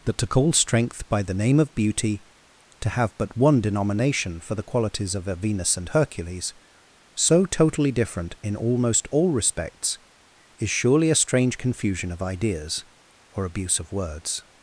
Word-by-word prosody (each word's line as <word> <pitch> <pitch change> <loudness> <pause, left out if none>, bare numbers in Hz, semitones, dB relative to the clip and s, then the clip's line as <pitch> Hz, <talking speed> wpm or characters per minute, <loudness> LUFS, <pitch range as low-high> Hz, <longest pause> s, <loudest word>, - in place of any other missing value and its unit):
That - - -2
to - - -1
call 145 +6 +3
strength 120 -3 +3
by 105 -3 0
the 95 - -6
name 120 +10 +3
of 155 -1 +1
beauty, 105 -1 -1 0.5
to - - -3
have - - -2
but - - -5
one 135 0 +5
denomination 100 -2 -1
for 110 - -7
the 110 - -6
qualities 105 -5 -2
of 100 -2 -7
a 95 - -3
Venus 95 -1 0
and 90 -1 -9
Hercules, 90 - -2 0.6
so 170 +4 +5
totally 155 -5 +2
different 100 -8 -3
in 105 -1 -5
almost 115 0 +1
all 155 +6 +3
respects, 120 - 0 0.6
is 110 - -4
surely 150 +10 +4
a 155 - +4
strange 125 -3 +3
confusion 100 -8 -3
of 85 +2 -10
ideas, 95 -4 -4 0.5
or 95 - -5
abuse 90 0 0
of 80 - -13
words. 85 -5 -5
105 Hz, 165 wpm, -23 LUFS, 95-125 Hz, 0.6 s, one